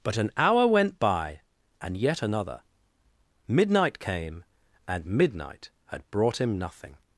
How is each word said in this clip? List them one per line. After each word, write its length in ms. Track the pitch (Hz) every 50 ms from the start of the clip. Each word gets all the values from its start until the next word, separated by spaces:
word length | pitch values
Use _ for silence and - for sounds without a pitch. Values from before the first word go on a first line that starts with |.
| _
But 140 | 113 104
an 140 | 113 107 107 _
hour 280 | - 151 185 226 240 247
went 340 | 240 220 202 202 196 190 _
by 420 | 117 104 92 82 80 76 78 - _ _ _ _ _ _ _ _
and 160 | - 92 92
yet 260 | 92 113 139 165 -
another. 380 | - 107 107 107 98 - 62 60 _ _ _ _ _ _ _ _ _ _ _ _ _ _ _ _ _
Midnight 520 | - 107 165 208 202 202 196 185 147 - -
came 460 | - - 92 85 82 80 78 85 - _ _ _ _ _ _ _ _
and 200 | - 92 90 78
midnight 640 | 87 98 127 180 156 107 82 73 69 69 _ - - _ _ _
had 220 | - - 69 - _
brought 300 | - 101 110 117 113 -
him 180 | 127 120 104 92
nothing. 380 | 90 85 - - - 69 69 - _ _ _